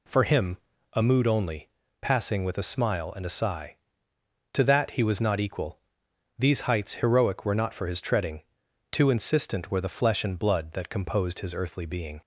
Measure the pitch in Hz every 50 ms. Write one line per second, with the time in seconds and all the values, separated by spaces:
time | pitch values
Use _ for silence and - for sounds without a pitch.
0 | _ - - 135 120 - 151 131 98 90 90 - _ _ _ _ _ _ - 113
1 | 113 120 131 127 120 120 110 110 98 85 80 76 - _ _ _ _ _ _ _
2 | - - 135 120 - - 110 98 92 92 87 - 95 - - 131 123 113 98 85
3 | 80 85 - 95 92 87 - - - 101 87 80 76 - - _ _ _ _ _
4 | _ _ _ _ _ _ _ _ _ _ - - 127 123 139 143 143 - - -
5 | 117 107 107 - 113 110 104 98 104 101 - - 80 76 - _ _ _ _ _
6 | _ _ _ _ _ _ _ - 120 139 143 - - - 120 107 101 - - -
7 | - 117 117 127 123 104 95 - - 104 101 107 110 110 - - 98 87 87 87
8 | - - 123 107 87 82 76 78 _ _ _ _ _ _ _ _ _ _ - -
9 | 147 135 123 110 - - - 147 - - - 92 85 - 101 92 90 92 - -
10 | 127 113 101 - - 101 92 85 104 104 98 85 78 80 - 92 90 - - 98
11 | 92 - - 104 92 90 - - - 90 85 87 92 85 - - 85 78 90 90
12 | 82 76 76 78 _